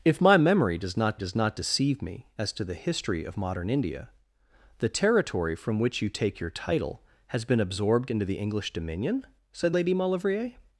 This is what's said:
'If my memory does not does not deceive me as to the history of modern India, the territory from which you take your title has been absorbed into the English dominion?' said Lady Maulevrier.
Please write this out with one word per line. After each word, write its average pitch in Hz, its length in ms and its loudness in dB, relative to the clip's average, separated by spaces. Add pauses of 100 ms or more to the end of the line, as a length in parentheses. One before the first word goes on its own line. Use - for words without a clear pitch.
'If 160 160 4
my 190 180 8
memory 151 400 4
does 90 200 -4
not 110 220 2
does 92 200 -6
not 110 220 2
deceive 139 440 0
me 101 360 -10
as 104 160 -4
to 107 120 -6
the 90 100 -6
history 98 500 -4
of - 120 -8
modern 92 320 -4
India, 110 420 -2 (680)
the 113 100 0
territory 104 680 0
from 110 240 -2
which 120 200 0
you 107 80 0
take 101 300 -2
your 82 120 -6
title - 520 -4 (260)
has 113 140 -4
been 120 160 2
absorbed 107 520 0
into 107 140 0
the 92 140 -2
English 104 320 -4
dominion?' 95 560 -4 (240)
said 170 240 -2
Lady 180 220 0
Maulevrier. 190 600 -2 (240)